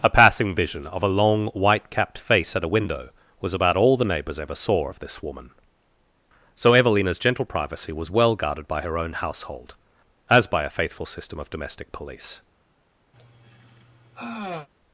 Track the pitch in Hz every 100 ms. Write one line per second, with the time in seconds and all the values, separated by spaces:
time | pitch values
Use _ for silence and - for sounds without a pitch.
0 | - - 110 - 107 90 82 82 73 92
1 | 101 95 107 107 107 - 101 107 - -
2 | 101 - - 110 80 95 82 107 95 71
3 | 64 _ _ _ 95 87 90 87 120 131
4 | 113 80 73 73 76 - - 92 69 -
5 | 76 - 76 65 64 _ _ _ _ _
6 | _ _ _ _ _ - 120 123 120 101
7 | 92 87 123 120 131 85 73 - - 78
8 | 82 101 117 107 76 73 78 76 80 82
9 | 82 80 82 - - 67 - - _ _
10 | _ _ _ 120 107 82 73 - 82 -
11 | 80 - - 76 73 78 71 - - -
12 | 73 64 - - _ _ _ _ _ _
13 | _ _ _ _ _ _ _ _ _ _
14 | _ - 240 226 196 170 143 _ _